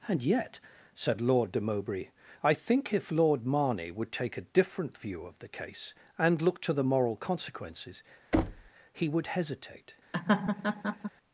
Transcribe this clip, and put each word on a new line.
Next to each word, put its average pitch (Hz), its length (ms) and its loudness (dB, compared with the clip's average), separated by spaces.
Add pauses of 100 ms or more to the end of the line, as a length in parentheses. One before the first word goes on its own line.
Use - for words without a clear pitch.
"And 156 160 0
yet," 196 360 0 (360)
said 104 260 0
Lord 120 300 4
de 107 100 0
Mowbray, 104 480 -2 (320)
"I 156 140 4
think 262 360 0
if - 200 -2
Lord 151 340 4
Marney 123 460 0
would 107 200 -4
take - 240 -4
a 101 140 -8
different 180 480 2
view 90 300 -8
of 85 100 -16
the - 120 -16
case - 440 -12 (240)
and 165 240 4
look 175 200 2
to 170 120 0
the 139 100 2
moral 131 320 2
consequences, - 840 -8 (920)
he 165 140 0
would 156 200 0
hesitate. - 680 -6 (1400)